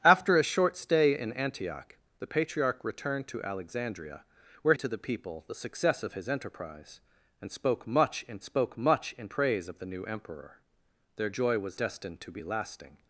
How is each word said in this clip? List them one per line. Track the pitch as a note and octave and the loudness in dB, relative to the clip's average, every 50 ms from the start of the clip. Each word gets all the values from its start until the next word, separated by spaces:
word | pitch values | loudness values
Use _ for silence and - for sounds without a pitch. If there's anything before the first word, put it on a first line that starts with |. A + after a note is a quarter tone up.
| - | 12
After | E3 F#3 F3+ - - F#3 | 10 8 10 8 4 6
a | D#3+ D3 | 6 4
short | - - F3+ F#3 F3 - | 4 2 2 2 2 2
stay | - - - E3 D#3+ D3+ D3 C#3+ | -4 0 2 4 6 6 6 4
in | - A#2+ A2 A#2+ | 4 -2 -4 -4
Antioch, | B2+ C3+ C3+ - - G2 E2+ D2+ C#2+ - _ - _ _ _ _ | -2 -4 -4 -4 -4 -6 -4 -6 -6 -10 _ -20 _ _ _ _
the | _ - | _ -12
Patriarch | - - D3+ D#3+ - - D#3 C#3 B2+ B2 - - | -2 0 0 0 0 0 0 0 0 0 -2 -6
returned | A2 - - - C#3+ C#3 C#3 C3 | -8 -8 -4 -4 -4 -4 -4 -4
to | - - - - | -6 -8 -6 -4
Alexandria, | G2 G2 F#2+ F2 E2 - A#2+ A#2+ A#2+ G2+ F2+ D#2 D2+ C#2+ C#2 - _ _ _ - - - - - | -4 -6 -6 -8 -6 -6 -4 -4 -4 -6 -6 -10 -10 -12 -14 -16 _ _ _ -20 -20 -20 0 4
where | D3+ D#3 - | 4 4 4
to | - B2 | 2 -4
the | A2+ G2+ | -4 -4
people | - - A#2+ G2+ - F2+ E2 D#2+ - | -4 -4 -4 -4 -4 -10 -10 -10 -10
the | - A2 | -12 -10
success | - - A#2 - - - E3+ C#3 - - | -8 -8 -10 -6 2 2 2 2 2 -4
of | G#2 - | -8 -8
his | G2 F2+ | -8 -6
enterprise | A#2 C#3+ C3 - G2+ - - F2 D#2+ D#2 D2+ D#2 - - - _ _ _ _ _ _ _ _ | -4 -6 -4 -6 -10 -10 -10 -12 -10 -10 -16 -18 -20 -20 -20 _ _ _ _ _ _ _ _
and | G#2+ F#2+ | -14 -14
spoke | - - - C3+ A#2+ - - | -12 -2 0 0 0 0 -4
much | A2+ A#2 D3+ D3+ - - - - | 0 2 2 2 2 0 -10 -10
in | - A2+ G2 | -10 -14 -14
spoke | - - _ C#3 B2+ - - | -14 -2 _ 0 0 0 -2
much | - A#2 D3+ D#3 B2 - - - | -2 2 2 2 2 0 -12 -12
in | - A#2 | -12 -14
praise | G2+ - - C#3 C3+ A2+ G2 E2 F2+ | -8 -2 0 0 2 0 0 -2 -8
of | E2+ | -10
the | _ F#2 | _ -10
new | F#2 F#2 F2+ F#2+ | -8 -8 -8 -6
Emperor. | - A2 G#2+ _ - E2 D2 C#2 - - _ _ _ _ _ _ _ _ _ _ _ _ | -6 -8 -8 _ -12 -12 -12 -14 -16 -20 _ _ _ _ _ _ _ _ _ _ _ _
Their | - G#2+ G#2 | -6 -4 -4
joy | G2 - B2 A#2+ A#2 G#2+ | -2 0 0 2 2 0
was | G2 G2 - | -2 -4 -4
destined | - A#2+ G#2+ - - - F#2 E2+ - | -4 -4 -4 -4 -8 -10 -10 -10 -10
to | - - | -14 -12
be | E2 G#2 D#2+ | -12 -10 -6
lasting. | E2+ G#2+ A2 G#2 - - _ D#2 C#2 D2+ _ _ | -4 -4 -4 -4 -6 -10 _ -18 -20 -20 _ _